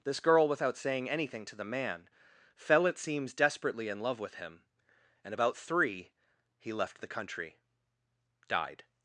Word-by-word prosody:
This 140 Hz, 0 st, -2 dB
girl 165 Hz, -1 st, +7 dB
without 140 Hz, -3 st, 0 dB
saying 130 Hz, -2 st, -2 dB
anything 140 Hz, -8 st, -3 dB
to -, -, -12 dB
the 105 Hz, -, -7 dB
man, 105 Hz, -6 st, -4 dB, 0.5 s
fell 155 Hz, +3 st, +6 dB
it 175 Hz, -, 0 dB
seems 145 Hz, -5 st, -4 dB
desperately 145 Hz, -6 st, +2 dB
in 105 Hz, 0 st, -5 dB
love 125 Hz, 0 st, -2 dB
with 100 Hz, -, -8 dB
him, 80 Hz, 0 st, -12 dB, 0.6 s
and -, -, -10 dB
about -, -, +2 dB
three 90 Hz, -2 st, 0 dB, 0.5 s
he 115 Hz, -, -9 dB
left 110 Hz, -, -4 dB
the -, -, -10 dB
country, 80 Hz, -2 st, -7 dB, 0.9 s
died. -, -, -2 dB
130 Hz, 160 wpm, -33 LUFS, 105-145 Hz, 0.9 s, girl